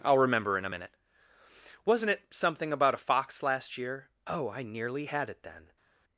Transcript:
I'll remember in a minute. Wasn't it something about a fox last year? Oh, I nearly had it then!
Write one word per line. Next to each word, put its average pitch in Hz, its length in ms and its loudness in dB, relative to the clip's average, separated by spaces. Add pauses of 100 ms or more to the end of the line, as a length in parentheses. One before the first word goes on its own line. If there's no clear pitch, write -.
I'll 139 140 6
remember 113 400 4
in 95 80 -2
a 98 40 -4
minute. 90 240 -10 (920)
Wasn't 220 260 2
it - 200 -2
something 160 420 -2
about 135 220 4
a - 80 -10
fox 131 400 0
last 131 340 -2
year? 127 340 -8 (160)
Oh, 165 220 -4
I 117 140 -8
nearly 120 440 -6
had 147 220 -4
it - 140 -16
then! 82 280 -18 (460)